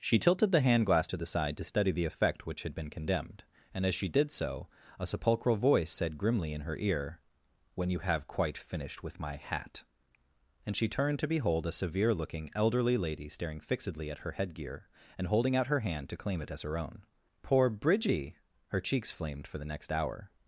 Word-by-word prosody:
She 115 - +5
tilted 185 - +4
the 165 -4 +6
hand 120 -4 +5
glass 85 -4 +5
to - - -2
the - - -4
side - - +1
to - - -5
study 100 -2 +2
the 85 -2 -1
effect 80 - 0
which - - -6
had - - -5
been 80 -2 -7
condemned, 80 +1 -3 0.3
and 95 0 -1
as 95 - +3
she 95 - +1
did 145 +7 +3
so, - - -1 0.3
a - - -4
sepulchral 115 0 +3
voice 100 - +4
said 80 -1 0
grimly 100 -6 0
in 75 - -6
her 75 +1 -5
ear, 80 -5 -1 0.6
"When 90 0 -1
you 90 -1 0
have 80 -3 0
quite - - -2
finished - - -8
with - - -9
my 75 -1 -5
hat!" 70 - -6 0.8
and 105 - -2
she 115 - +3
turned 145 +4 0
to 155 - 0
behold 105 - +1
a 85 - -2
severe 95 +6 +2
looking, 80 -3 -6
elderly 120 +3 +3
lady 80 -8 -3
staring 80 0 -6
fixedly 75 0 -4
at 75 - -7
her - - -6
headgear, 95 -4 -6 0.3
and 90 - -3
holding 120 +7 +3
out 130 -1 +2
her 145 0 +2
hand 80 -10 -4
to - - -6
claim 95 -4 -3
it 75 - -8
as - - -4
her 75 +2 -3
own. 80 -4 -7 0.4
Poor 130 -1 +5
Bridgie! 120 - +1 0.3
her - - -1
cheeks 105 +6 +1
flamed 75 -4 -7
for - - -8
the 75 0 -8
next 75 - -7
hour. - - -3
95 Hz, 210 wpm, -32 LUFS, 80-120 Hz, 0.8 s, the